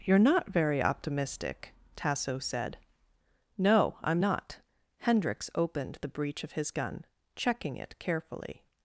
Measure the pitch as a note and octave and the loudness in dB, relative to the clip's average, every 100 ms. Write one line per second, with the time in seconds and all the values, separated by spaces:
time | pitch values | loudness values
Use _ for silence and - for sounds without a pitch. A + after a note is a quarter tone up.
0 | - F#3+ A#3 F4 - F3+ D#3 C#3+ G2 C#3+ | 6 6 8 6 2 0 2 2 0 0
1 | - C#3+ C#3 - C#2+ - - - - - | -4 -2 -4 -4 -6 -8 -14 -20 -20 -4
2 | D3+ C#3+ - C3 - B2 A2+ - _ _ | -2 -2 -4 -6 -4 -4 -6 -8 _ _
3 | _ _ _ _ _ - F#3+ G#3+ A2+ - | _ _ _ _ _ 0 4 6 4 0
4 | - E3 G3+ - - - _ _ _ _ | -2 0 0 -2 -6 -18 _ _ _ _
5 | - A3+ D#3+ G#2 - - E3+ D3 C3+ C3+ | 2 2 2 -4 -4 -2 -2 -2 -8 -8
6 | D3 C#3+ D3 - D3 - D3+ - B2 - | -8 -4 -6 -6 -8 -6 -6 -4 -6 -8
7 | - _ _ - B3+ A#3 D3 B2 - - | -14 _ _ -4 -2 -2 -6 -8 -12 -10
8 | - D#3+ _ - - - _ _ | -4 -4 _ -12 -10 -14 _ _